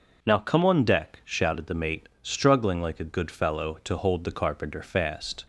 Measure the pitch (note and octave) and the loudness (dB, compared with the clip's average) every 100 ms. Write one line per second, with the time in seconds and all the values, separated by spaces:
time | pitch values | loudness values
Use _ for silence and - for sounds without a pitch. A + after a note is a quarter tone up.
0 | _ _ - G#2 - - F#3 F3 A2 F2+ | _ _ 2 2 4 4 4 4 4 2
1 | - - - - E2+ E2 D#2+ E2 D#2+ D#2+ | 0 -18 -10 -2 0 -2 -6 -4 -4 -6
2 | - _ - - C#3 C3+ G#2+ F2 E2+ D#2+ | -12 _ -10 2 4 4 2 0 -2 -6
3 | D#2+ F2+ E2 - E2 D#2 D#2 D#2 - F2+ | -6 -4 -6 -2 -2 -2 -6 -8 -6 -2
4 | F#2+ F2+ E2 - D#2+ D2+ D2+ D2+ - F#2+ | 0 0 -4 -4 -4 -4 -10 -10 -4 -2
5 | D#2 D#2+ - - | -2 -6 -12 -12